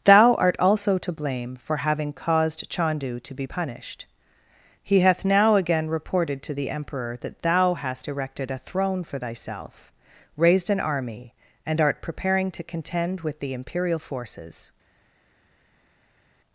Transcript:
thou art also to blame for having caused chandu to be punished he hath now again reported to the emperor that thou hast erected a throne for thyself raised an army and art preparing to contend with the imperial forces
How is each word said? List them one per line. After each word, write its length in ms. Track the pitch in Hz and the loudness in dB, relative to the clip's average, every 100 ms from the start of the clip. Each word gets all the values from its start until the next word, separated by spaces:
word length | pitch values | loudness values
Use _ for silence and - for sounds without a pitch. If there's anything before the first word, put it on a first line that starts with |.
thou 300 | - 196 240 | 10 10 8
art 200 | - 180 - | 6 2 2
also 380 | 185 214 - 185 | 2 2 2 0
to 140 | - | -2
blame 460 | 160 147 127 123 127 | -4 -4 -4 -6 -10
for 160 | - 147 | -6 -2
having 360 | 147 151 147 | 0 0 -2
caused 560 | 139 - 160 160 - - | -4 0 2 2 -2 -6
chandu 500 | - 165 156 135 120 | -2 -2 -2 -4 -6
to 140 | - | -8
be 120 | 131 | -8
punished 640 | 135 - 156 123 - - - _ _ _ _ _ _ _ | -6 -6 -6 -8 -14 -16 -18 _ _ _ _ _ _ _
he 180 | - 196 | 2 6
hath 240 | 185 175 | 6 4
now 320 | 190 196 220 208 | 2 4 6 4
again 320 | 180 160 160 | 2 0 0
reported 520 | 156 - 185 156 139 | -4 -2 -2 -2 -4
to 120 | - | -4
the 160 | 139 139 | -4 -4
emperor 460 | 151 147 135 120 123 | -4 -6 -6 -6 -6
that 220 | 135 - | -8 -4
thou 320 | 165 180 180 | 0 2 2
hast 340 | 160 135 131 - | 2 -4 -6 -6
erected 420 | 139 131 - 131 | -6 -6 -6 -6
a 80 | 131 | -6
throne 440 | - 190 190 185 | -4 -2 0 -2
for 160 | 170 135 | -4 -6
thyself 760 | 123 120 - 101 - - - _ _ - _ - | -6 -6 -8 -8 -10 -16 -20 _ _ -20 _ 2
raised 340 | 170 185 - | 4 6 2
an 100 | 196 | 0
army 540 | - 143 123 110 123 _ _ _ - | 0 -2 -4 -10 -16 _ _ _ -4
and 140 | 160 | 2
art 200 | 151 - | 2 0
preparing 500 | - - 190 190 190 | -8 -4 0 0 0
to 100 | - | -6
contend 580 | - 165 - 175 175 185 | -8 -6 -4 -2 -2 -2
with 180 | 160 - | -6 -4
the 120 | 139 | -6
imperial 460 | 127 127 175 180 160 | -6 -6 -4 -2 -2
forces 760 | - 131 120 - 82 - - _ _ _ _ _ _ _ _ _ _ _ _ _ _ _ _ _ _ | -4 -8 -6 -10 -10 -8 -8 _ _ _ _ _ _ _ _ _ _ _ _ _ _ _ _ _ _